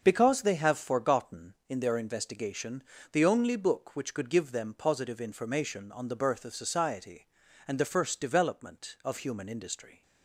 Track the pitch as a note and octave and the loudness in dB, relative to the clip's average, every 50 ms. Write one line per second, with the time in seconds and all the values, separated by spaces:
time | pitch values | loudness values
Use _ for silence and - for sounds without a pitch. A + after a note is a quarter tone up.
0 | _ F#3+ F#3 - A#3 C4 C4+ B3+ - G#3 F#3 D3 D#3 D#3 D3+ - - - C3+ B2 | _ 4 6 8 6 6 6 4 2 2 2 4 4 4 4 2 0 0 0 2
1 | A2 D3+ C#3 B2 - _ - E2 E2 F2+ - _ _ _ C3 B2+ B2 A#2+ A#2 A#2 | 4 4 2 2 2 _ -16 -16 -16 -18 -20 _ _ _ -4 0 0 2 0 0
2 | A2+ G#2+ A#2 G#2+ - - A2+ G2 A2+ G2+ G2 - - A#2 B2 C3+ - _ - - | -2 -4 -6 -6 -6 -8 -8 -8 -8 -8 -6 -8 -10 -8 -10 -12 -14 _ -20 -20
3 | - _ - D#3 D#3 F3 G#3+ A#3+ A#3+ A#3+ B3 G#3+ F#3 F#3 - - _ - - C#3+ | -20 _ 2 4 6 6 6 4 2 2 0 2 2 2 2 2 _ -10 -8 -8
4 | C3 - - - C3+ A#2+ D3+ F3 D#3+ C3+ A#2+ A#2 A2 G#2+ G#2+ - - D#3 D3+ B2+ | -8 -6 -6 -6 -4 2 2 2 2 2 -6 -4 -4 -6 -10 -2 0 0 0 0
5 | C3 A#2 A#2 G#2+ A#2+ G#2+ G2+ - A#2+ A2+ C3 D3+ C#3+ - - G#2 G2+ G2+ G#2 B2 | -4 -6 -6 -8 -8 -10 -8 -8 -6 -2 -2 -2 -2 -4 -6 -10 -12 -12 -10 -10
6 | B2 A#2 B2 A2+ C3+ C3+ A#2+ - - A#2+ - - A#2 - - F3 E3 D3+ A#2 F#2+ | -6 -6 -2 0 0 0 0 0 -6 -12 -12 -8 -8 -2 0 0 0 0 -2 -6
7 | - G2 F2 - _ _ _ _ _ _ - - - - C#3 C3 C#3+ - - F#3 | -10 -16 -18 -18 _ _ _ _ _ _ -20 -18 -8 -6 -2 -2 -2 0 2 0
8 | D#3+ - - - D3 B2+ C3 F3 F3+ C#3+ - _ - F2 E2 _ - - - _ | 0 0 -4 -4 -4 2 4 4 4 2 -2 _ -14 -18 -16 _ -16 -16 -16 _
9 | _ C3 C3 - - C#3 A#2 G2+ F#2+ G2+ A#2 A2+ F#2+ F2 - - - - - _ | _ -6 -6 -4 -4 -6 -6 -6 -6 -8 -8 -10 -8 -8 -10 -10 -12 -20 -20 _
10 | _ _ _ _ | _ _ _ _